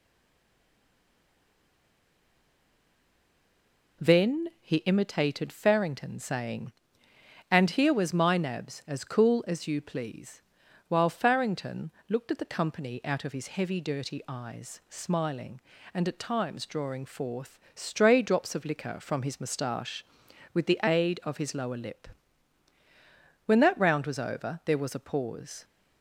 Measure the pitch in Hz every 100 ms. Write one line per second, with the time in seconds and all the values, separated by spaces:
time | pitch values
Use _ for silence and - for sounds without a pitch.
0 | _ _ _ _ _ _ _ _ _ _
1 | _ _ _ _ _ _ _ _ _ _
2 | _ _ _ _ _ _ _ _ _ _
3 | _ _ _ _ _ _ _ _ _ _
4 | 156 175 208 302 339 _ - 160 - 196
5 | 196 - 147 - 151 - 208 214 180 131
6 | 127 123 - 127 117 113 117 _ _ _
7 | _ _ - - _ 185 185 - 294 254
8 | 170 170 170 180 147 117 123 - - 139
9 | - - 226 240 - 170 - 147 - 139
10 | 113 - - - _ _ _ - _ 165
11 | 170 - 240 254 247 175 139 123 160 _
12 | _ 226 - 311 - - 160 160 131 123
13 | - 139 147 131 - - 180 185 156 139
14 | 135 143 - 127 117 117 117 - _ -
15 | - 170 156 131 117 127 _ - - 185
16 | 175 - - 233 170 - - 156 139 131
17 | 135 - 131 120 135 _ _ - - -
18 | 214 254 214 185 - 156 151 151 120 117
19 | - 143 135 - 127 - 127 117 120 -
20 | - _ _ - - 175 156 180 165 165
21 | 170 175 151 143 147 143 123 123 117 -
22 | - - _ _ _ _ _ _ _ _
23 | - _ _ _ - 220 320 392 185 147
24 | 139 135 120 113 113 165 - 147 139 -
25 | - 147 120 - - - - _ _ _